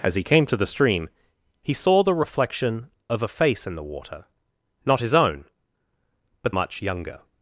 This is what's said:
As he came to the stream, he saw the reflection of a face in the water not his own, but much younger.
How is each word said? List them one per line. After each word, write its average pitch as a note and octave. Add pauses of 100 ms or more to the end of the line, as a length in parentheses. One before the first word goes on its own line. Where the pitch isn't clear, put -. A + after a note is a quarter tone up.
As F2
he F#2+
came D#3
to A#2+
the G2
stream, F#2 (520)
he D3
saw F#3+
the F#3
reflection B2+ (220)
of A#2
a A2+
face D3
in F2+
the D#2
water D2 (580)
not C3+
his A#2+
own, F2 (960)
but A2+
much -
younger. F2+ (240)